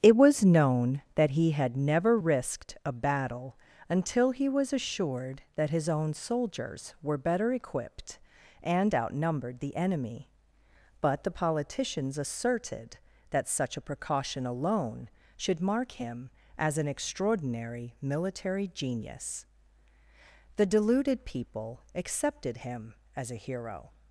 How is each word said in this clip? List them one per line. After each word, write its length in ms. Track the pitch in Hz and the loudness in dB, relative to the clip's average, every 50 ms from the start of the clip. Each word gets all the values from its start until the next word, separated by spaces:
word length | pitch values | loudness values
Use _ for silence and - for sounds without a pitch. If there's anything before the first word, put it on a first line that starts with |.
| - | 12
It 120 | 214 226 | 10 10
was 280 | 226 277 294 285 - 208 | 12 8 8 8 8 6
known 600 | 185 170 160 147 135 127 123 120 123 135 143 - _ _ | 8 8 8 8 6 4 2 2 0 -2 -4 -6 _ _
that 160 | - 156 143 | 2 2 4
he 180 | 135 160 165 165 | 4 2 2 2
had 260 | 147 147 135 127 120 | 2 2 0 0 0
never 420 | 135 139 143 151 170 180 226 233 | 0 0 2 2 2 4 4 2
risked 600 | 220 165 165 147 127 123 - - - - - - - _ | 2 2 2 2 2 0 -4 -8 -10 -12 -18 -18 -8 _
a 60 | 156 | -8
battle 640 | 127 120 127 143 143 139 135 123 120 123 127 135 - - - - - - - - | -6 -2 -2 0 0 0 -2 -4 -6 -10 -12 -14 -16 -18 -20 -20 -20 -20 -6 -2
until 400 | 170 185 180 - - 240 247 262 | 0 0 0 0 2 4 4 4
he 180 | 254 262 277 277 | 2 0 -2 0
was 240 | 262 277 277 - | 2 0 0 0
assured 720 | 285 254 - - - - 190 147 131 123 127 131 135 139 - _ _ | -2 -4 -2 -4 -4 -2 -2 -2 -2 -4 -6 -8 -10 -12 -16 _ _
that 140 | - 156 143 | -2 0 2
his 180 | 156 165 151 170 | 0 0 0 0
own 260 | 156 151 156 156 147 | 0 0 0 -2 -4
soldiers 800 | - - - 233 247 247 202 - - - - - - - - - _ | -6 -4 -2 -2 -2 -2 -2 -4 -8 -8 -8 -10 -12 -14 -18 -18 _
were 160 | - 143 151 139 | -4 -4 -4 0
better 340 | 131 165 175 185 214 233 | 0 0 0 2 0 0
equipped 680 | 262 240 - - - 135 117 - _ - - - - - - _ _ - - - - - | -2 -2 -6 -4 -6 -6 -6 -6 _ -16 -18 -16 -18 -18 -20 _ _ -20 -20 -20 -20 -10
and 320 | - 165 175 180 196 214 202 | -4 0 0 2 2 2 2
outnumbered 640 | 127 117 - - 143 156 165 160 143 123 120 123 123 | 0 0 -2 -2 -2 -2 0 -2 -2 -4 -8 -8 -8
the 160 | - 139 - | -8 -6 -4
enemy. 540 | 147 175 190 185 151 127 107 117 - - _ _ _ _ _ _ _ _ _ _ - - _ _ - | -2 -2 0 0 -2 -4 -6 -8 -12 -14 _ _ _ _ _ _ _ _ _ _ -20 -20 _ _ 0
But 240 | - 143 135 - - | 0 0 0 0 -2
the 80 | 185 | -6
politicians 840 | 170 - 180 165 160 151 147 - - - 269 - - - 135 135 139 | -2 0 0 0 0 0 -2 -4 -4 -4 -4 -2 -2 -4 -4 -4 -4
asserted 840 | 151 143 - - - - 240 254 226 - - - 110 113 117 - - _ - - _ _ - | -4 -6 -6 -6 -2 0 0 0 0 -4 -8 -10 -12 -12 -16 -20 -20 _ -20 -20 _ _ -2
that 160 | - 139 127 - | -2 -2 0 0
such 280 | - - 139 - - | -2 -2 -2 -2 -4
a 60 | - | -10
precaution 640 | - - 143 - - - 151 139 135 - - 139 127 | -8 -8 -10 -10 -4 -2 -2 -2 -2 -4 -6 -4 -4
alone 600 | 123 123 123 143 180 220 208 143 110 117 123 123 - _ _ _ - _ | -4 -4 -2 0 0 0 0 -2 -4 -6 -10 -14 -16 _ _ _ -20 _
should 240 | - - - 185 156 | -6 -2 -2 -2 0
mark 320 | 180 196 208 233 254 - | 0 0 0 0 -2 -4
him 380 | - - 123 117 120 120 123 127 - - - - - | -8 -10 -8 -8 -8 -10 -12 -14 -18 -20 -20 -18 -6
as 220 | - 156 156 139 160 | -2 -2 0 0 0
an 80 | 147 | -2
extraordinary 1080 | 143 135 - - - - - 185 208 226 190 151 131 117 117 117 117 120 120 120 120 - _ | -2 -4 -6 -8 -10 -4 -2 0 0 0 0 -2 -4 -4 -4 -6 -8 -8 -10 -10 -12 -12 _
military 680 | 143 139 139 156 175 190 185 - - 190 190 196 202 185 | -4 -2 -2 -2 -2 -4 -6 -4 -4 -4 -2 -2 -4 -6
genius. 760 | - - - 127 120 113 - - - 123 - - - - - _ _ _ _ _ _ - _ - _ - - - - - - - - - _ - - - | -6 -6 -4 -4 -4 -4 -6 -8 -12 -10 -10 -10 -10 -10 -14 _ _ _ _ _ _ -20 _ -20 _ -20 -20 -20 -20 -20 -20 -20 -20 -20 _ -10 0 2
The 80 | 208 | 2
deluded 600 | 185 208 214 208 214 240 269 277 277 262 - - | 4 4 4 4 4 4 4 4 2 0 -2 -4
people 560 | - - 127 117 - - 107 107 110 123 - - - - | -8 -6 -6 -6 -6 -8 -8 -8 -8 -10 -14 -18 -10 -8
accepted 640 | 175 175 - - - - 294 294 - - 135 113 - | -8 -6 -6 -4 -2 -2 -2 -4 -2 -6 -6 -6 -6
him 340 | - 123 123 117 107 113 - _ _ _ _ | -8 -8 -8 -8 -10 -14 -18 _ _ _ _
as 160 | 139 127 113 | -10 -8 -8
a 120 | 123 107 | -10 -10
hero. 500 | - - 131 120 117 113 101 73 - - - - _ _ | -8 -8 -8 -6 -8 -8 -10 -12 -14 -18 -20 -20 _ _